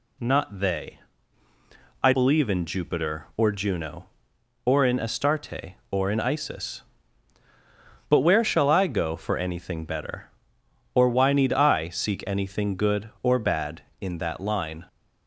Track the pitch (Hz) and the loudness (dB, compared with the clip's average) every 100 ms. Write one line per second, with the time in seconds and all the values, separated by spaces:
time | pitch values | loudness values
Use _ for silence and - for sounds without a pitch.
0 | _ _ 120 139 - 98 95 80 71 - | _ _ 0 0 0 -2 0 0 -6 -14
1 | _ _ _ _ _ _ _ - - _ | _ _ _ _ _ _ _ -20 -20 _
2 | 131 131 127 156 113 92 82 95 85 85 | 2 4 4 4 2 0 0 -4 -2 -2
3 | 78 78 - - 110 101 101 87 78 78 | -2 -6 -8 0 0 0 -2 -2 -6 -10
4 | - _ _ _ _ _ - 139 131 123 | -16 _ _ _ _ _ 0 2 2 0
5 | 110 - 143 151 - - 87 - _ 98 | -2 -2 -2 -2 -6 -12 -12 -16 _ -2
6 | 95 110 123 151 - - - - - _ | 0 -2 -2 -4 -8 -10 -10 -12 -18 _
7 | _ _ _ _ _ _ _ _ - - | _ _ _ _ _ _ _ _ -20 -20
8 | _ 147 151 202 220 165 143 165 190 107 | _ 4 6 4 2 2 4 2 2 0
9 | 80 85 - 76 90 87 - 82 80 78 | -2 -4 -2 -2 -2 -4 -6 -6 -4 -6
10 | - 98 - _ _ _ _ _ _ 127 | -6 -12 -14 _ _ _ _ _ _ 2
11 | 123 120 135 143 135 123 147 85 82 - | 4 4 4 4 2 4 4 2 -2 -4
12 | - 92 - 98 98 - 101 95 104 104 | -4 -4 -2 -4 -2 -2 -2 0 0 0
13 | 107 _ 127 127 107 80 76 82 _ _ | -4 _ 0 0 0 -2 -4 -8 _ _
14 | 95 85 85 76 98 104 80 80 - _ | -6 -4 -4 -4 -2 -2 -4 -8 -14 _
15 | _ _ | _ _